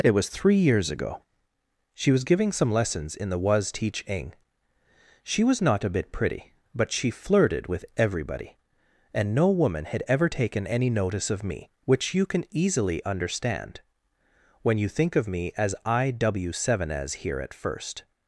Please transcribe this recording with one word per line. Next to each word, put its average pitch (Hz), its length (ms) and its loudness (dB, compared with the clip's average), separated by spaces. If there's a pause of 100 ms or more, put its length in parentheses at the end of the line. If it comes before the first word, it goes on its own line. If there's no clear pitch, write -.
It 120 80 8
was 98 180 2
three 202 280 4
years 117 320 4
ago. 67 320 -6 (720)
She - 180 2
was 131 120 2
giving 190 280 2
some 139 200 0
lessons 104 440 -2
in 101 140 -6
the 90 80 -2
was 101 340 2
teach - 360 -4
ing. 90 260 -6 (920)
She - 200 0
was 247 180 2
not 120 220 2
a 104 60 0
bit 90 220 -2
pretty, - 420 -4 (200)
but 113 180 -2
she - 200 -2
flirted 113 560 2
with 90 180 -4 (120)
everybody, 95 600 -2 (560)
and 107 220 0
no 170 160 4
woman 110 340 0
had - 220 -4
ever 143 200 2
taken 110 420 -2
any 120 220 0
notice 101 420 0
of 104 120 -2
me, - 280 -6 (140)
which - 300 2
you 190 100 4
can 170 260 -2
easily 135 540 0
understand, 95 760 -4 (840)
when 113 160 2
you 104 80 2
think 160 300 0
of 120 100 2
me 90 300 -4
as 101 180 0 (100)
I 123 280 0
w 107 400 0
seven 92 380 0
as 71 340 -6
here 69 160 -2
at - 140 -10
first. - 500 -8 (220)